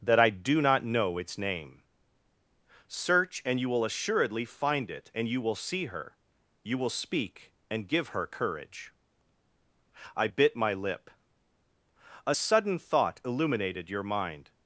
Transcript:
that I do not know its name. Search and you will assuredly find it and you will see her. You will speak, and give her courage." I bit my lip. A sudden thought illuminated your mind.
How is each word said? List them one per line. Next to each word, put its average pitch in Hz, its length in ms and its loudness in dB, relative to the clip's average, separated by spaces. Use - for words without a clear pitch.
that 113 180 6
I 117 100 10
do 107 320 2
not 135 220 4
know 113 340 0
its 90 200 -8
name. 82 460 -6
Search - 580 0
and 127 140 0
you 127 100 -2
will 120 160 2
assuredly 120 600 -2
find 143 440 -2
it 73 240 -12
and 117 160 -2
you 123 120 -2
will 110 140 0
see 180 300 -6
her. 85 320 -12
You 117 140 -4
will 127 120 -2
speak, - 640 -6
and 107 180 -4
give 151 220 -2
her 90 180 -4
courage." - 680 -8
I 110 120 0
bit 139 300 2
my 110 180 0
lip. 95 380 -6
A 139 100 2
sudden 202 460 2
thought 113 460 0
illuminated 107 640 -2
your 101 140 -4
mind. 92 480 -4